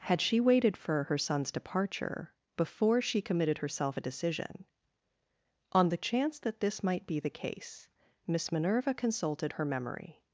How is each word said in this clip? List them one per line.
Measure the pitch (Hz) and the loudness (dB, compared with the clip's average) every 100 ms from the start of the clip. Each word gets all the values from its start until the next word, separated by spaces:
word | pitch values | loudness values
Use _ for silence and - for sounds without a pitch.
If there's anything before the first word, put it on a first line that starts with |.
Had | - 180 | 2 2
she | - 233 | 4 4
waited | 247 254 233 | 6 6 6
for | 190 - 151 | 2 0 0
her | 139 147 | 2 0
son's | - 147 135 | 2 0 0
departure, | - - 185 196 - - - - _ _ - | -6 -4 -2 -2 -2 -4 -6 -10 _ _ -2
before | 165 - 214 240 | -2 2 2 4
she | 247 214 | 2 -2
committed | - 175 156 151 | 0 2 2 0
herself | 147 - 139 135 | -2 -2 -2 -2
a | |
decision? | 131 - 170 160 - - - _ _ _ _ _ _ _ _ _ _ | -6 -2 -2 -2 -8 -12 -18 _ _ _ _ _ _ _ _ _ _
On | 190 180 | 4 4
the | 170 | 2
chance | - 240 294 - | -2 0 0 -2
that | 226 - | -6 -2
this | 202 - | -4 -2
might | 190 185 - | -2 -2 -2
be | 151 | -4
the | 147 | -4
case, | - - - - - - _ _ _ - | -4 -8 -8 -14 -18 -20 _ _ _ -4
Miss | 165 - | -2 0
Minerva | 165 170 233 262 | 0 2 0 0
consulted | 262 240 220 156 151 151 | -2 -2 0 -2 -2 -4
her | - | -2
memory. | 147 135 123 - - - _ | -2 -2 -4 -8 -12 -18 _